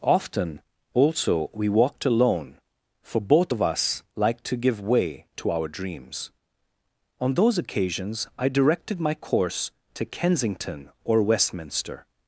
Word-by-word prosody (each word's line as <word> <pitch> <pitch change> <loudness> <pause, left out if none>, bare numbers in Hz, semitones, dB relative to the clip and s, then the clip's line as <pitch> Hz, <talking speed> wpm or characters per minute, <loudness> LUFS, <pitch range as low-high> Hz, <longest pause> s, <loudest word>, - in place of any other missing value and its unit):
Often, 80 -4 0 0.3
also, 130 - +3
we 105 -1 -1
walked 120 +9 +2
alone, 115 - +2 0.5
for 115 - -2
both 150 - +4
of 120 - -1
us - - +1
liked 115 +3 0
to 125 - -2
give 120 -2 +1
way 110 +5 0
to - - -3
our 80 -1 -1
dreams. 85 -4 -8 0.9
On 130 +1 +1
those 215 +1 +4
occasions 100 - -2
I 130 - 0
directed 150 +8 +2
my 155 -1 +1
course 155 - -1 0.2
to - - -3
Kensington 110 - -2
or 110 -1 +3
Westminster. 95 -7 0
115 Hz, 130 wpm, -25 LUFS, 95-135 Hz, 0.9 s, both